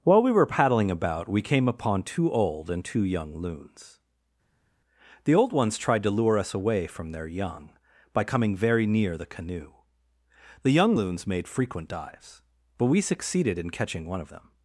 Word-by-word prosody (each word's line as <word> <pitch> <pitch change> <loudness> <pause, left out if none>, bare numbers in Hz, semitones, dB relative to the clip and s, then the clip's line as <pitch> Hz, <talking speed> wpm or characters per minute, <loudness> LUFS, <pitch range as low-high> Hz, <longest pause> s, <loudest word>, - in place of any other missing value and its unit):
While 195 +7 +8
we 255 - +4
were 210 - +6
paddling 120 - +3
about 85 -1 -3
we 105 +1 0
came 130 +4 +2
upon 115 -5 0
two 170 - -1
old 80 -7 -1
and 90 0 -4
two 110 +2 -1
young 80 -5 -4
loons. 80 -6 -12 1.2
The 150 - +5
old 245 +8 +5
ones 110 -5 +1
tried 115 -4 +1
to 105 - +1
lure 110 +1 +3
us 100 - -4
away 100 -2 0
from 80 0 -11
their 80 0 -9
young, 85 -3 -8 0.4
by - - +1
coming 115 -6 0
very 115 +3 +2
near 105 -5 +1
the 85 +1 -10
canoe. 85 -2 -11 0.9
The 130 - +4
young 185 +10 +6
loons 90 -3 -2
made 90 -3 -3
frequent 90 -11 -4
dives, 60 - -12 0.4
but - - +1
we 155 +11 +4
succeeded 185 - -1
in 85 0 -7
catching 80 -1 -5
one 90 0 -6
of 75 - -14
them. - - -21
100 Hz, 185 wpm, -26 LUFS, 85-120 Hz, 1.2 s, While